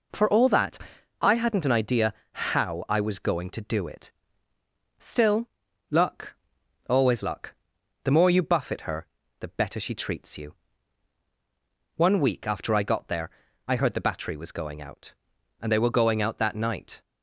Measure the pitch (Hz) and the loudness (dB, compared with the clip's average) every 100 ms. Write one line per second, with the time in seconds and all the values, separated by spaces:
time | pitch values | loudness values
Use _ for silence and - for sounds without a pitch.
0 | _ - 208 214 247 180 98 - - - | _ 0 4 6 6 4 0 -8 -18 -20
1 | _ _ 175 233 226 202 147 117 110 120 | _ _ 2 2 0 0 2 0 2 2
2 | 110 - _ - - 139 101 85 - 107 | 0 -2 _ -8 -2 -2 -2 -4 -2 -2
3 | 104 101 - 87 90 - 101 107 82 - | 0 -2 -2 -2 -4 -8 -4 -4 -4 -10
4 | - _ _ _ _ _ _ _ _ _ | -20 _ _ _ _ _ _ _ _ _
5 | - - 220 214 233 _ _ _ _ 151 | -4 2 4 2 -4 _ _ _ _ 2
6 | 180 _ - _ _ _ _ _ - 127 | 2 _ -18 _ _ _ _ _ 0 2
7 | 131 120 92 78 - _ _ _ _ _ | 4 2 -2 -6 -12 _ _ _ _ _
8 | - 147 180 180 165 165 - - - 80 | 2 4 6 4 2 -2 0 -8 -4 -6
9 | - _ _ _ 90 - 104 107 - 110 | -8 _ _ _ -12 -4 -4 -4 -6 -6
10 | - 85 - - 73 - _ _ _ _ | -4 -6 -6 -8 -10 -14 _ _ _ _
11 | _ _ _ _ _ _ _ _ _ - | _ _ _ _ _ _ _ _ _ 0
12 | 175 196 139 90 104 101 - 107 101 113 | 2 4 2 0 -6 -4 0 0 2 -2
13 | - 85 80 _ _ _ - 127 131 - | -2 -6 -6 _ _ _ -4 0 0 0
14 | 104 - - 76 80 - 78 73 71 - | -4 -4 -8 -6 -8 -6 -8 -8 -12 -14
15 | - _ _ _ _ _ 110 110 117 120 | -20 _ _ _ _ _ -2 2 2 2
16 | 113 110 107 - 110 104 113 101 - - | 2 2 -2 -2 -4 -2 -4 -4 -10 -16
17 | _ _ | _ _